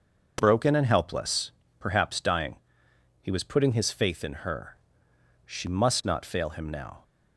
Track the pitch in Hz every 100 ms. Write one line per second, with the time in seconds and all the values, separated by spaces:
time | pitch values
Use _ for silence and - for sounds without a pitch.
0 | _ _ _ - 107 113 147 147 135 101
1 | 85 - - - - _ _ _ 95 98
2 | 82 - - 85 71 - _ _ _ _
3 | _ _ - 92 - 147 139 113 101 -
4 | 104 85 78 71 95 69 57 - _ _
5 | _ _ _ _ - - 87 92 123 -
6 | 101 82 - 92 78 80 78 76 60 -
7 | _ _ _